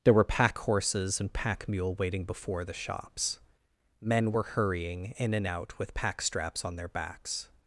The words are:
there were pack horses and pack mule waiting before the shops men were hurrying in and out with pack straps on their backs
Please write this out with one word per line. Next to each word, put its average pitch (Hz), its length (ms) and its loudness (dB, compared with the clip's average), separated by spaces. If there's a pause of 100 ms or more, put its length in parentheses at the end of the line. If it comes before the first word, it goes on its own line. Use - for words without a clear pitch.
there 123 100 10
were 107 100 8
pack - 340 2
horses 98 600 0
and 101 120 -2
pack - 360 -2
mule 92 260 0
waiting 92 320 0
before 90 400 -4
the 87 80 -8
shops - 680 -6 (600)
men 113 300 4
were 110 120 2
hurrying 90 760 0
in 113 160 0
and 104 120 0
out 87 360 -6
with - 160 -6
pack - 260 -2
straps - 420 -4
on 87 120 -6
their 87 120 -8
backs - 600 -8 (160)